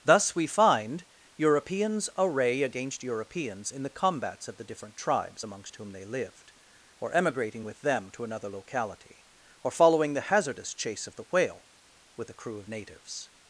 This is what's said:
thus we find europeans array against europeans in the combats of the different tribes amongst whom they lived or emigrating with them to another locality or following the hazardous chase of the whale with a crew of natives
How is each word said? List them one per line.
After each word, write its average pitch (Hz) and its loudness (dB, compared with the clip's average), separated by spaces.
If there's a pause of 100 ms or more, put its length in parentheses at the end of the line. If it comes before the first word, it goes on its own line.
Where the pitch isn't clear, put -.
thus 175 6
we 165 0
find 151 4 (320)
europeans 185 2
array 135 4
against 131 -4
europeans 110 -6
in 135 -8
the 135 -4
combats 117 -2
of 110 -14
the 113 -14
different 107 -14
tribes 98 -2
amongst 101 -12
whom 104 -12
they 95 -12
lived 110 -8 (460)
or 117 -6
emigrating 123 0
with 107 -12
them 120 0
to 120 -8
another 110 -8
locality 98 -8 (360)
or 127 -2
following 156 6
the 135 0
hazardous 139 0
chase - -8
of - -16
the 110 -14
whale 120 0 (500)
with 117 -8
a 117 -16
crew 110 -10
of 101 -14
natives 104 -12 (200)